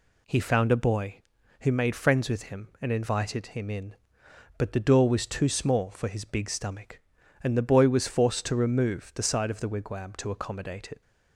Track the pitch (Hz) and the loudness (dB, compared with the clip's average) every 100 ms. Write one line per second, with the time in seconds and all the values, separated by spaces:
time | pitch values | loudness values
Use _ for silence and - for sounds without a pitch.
0 | _ _ _ 127 - 117 113 120 120 107 | _ _ _ -2 2 2 4 2 2 0
1 | 98 - _ _ _ _ 135 123 120 - | -4 -12 _ _ _ _ -2 2 0 2
2 | - 131 123 110 - 98 110 _ 127 110 | 2 2 0 -4 -6 -14 -14 _ -4 -4
3 | 110 104 104 117 - 120 104 104 98 - | -2 -2 -2 -6 -8 -10 -6 -6 -8 -16
4 | _ _ - - - _ 120 123 110 131 | _ _ -20 -20 -20 _ -2 0 4 6
5 | 127 120 - - 139 - 139 120 92 - | 6 2 -2 -2 -2 0 0 0 -2 -8
6 | 104 104 107 110 101 - 101 98 - - | -8 -8 -6 -6 -6 -6 -8 -10 -16 -20
7 | _ _ _ _ 131 120 120 131 135 127 | _ _ _ _ 0 0 6 6 8 4
8 | - - 120 - - 120 120 127 123 92 | 0 2 2 2 -2 0 0 2 0 -2
9 | - - - 113 110 107 110 104 101 98 | -8 -6 -2 -2 -2 -4 -4 -6 -6 -10
10 | 95 101 104 98 - 98 98 95 - - | -10 -8 -8 -6 -8 -8 -10 -12 -12 -16
11 | _ _ _ | _ _ _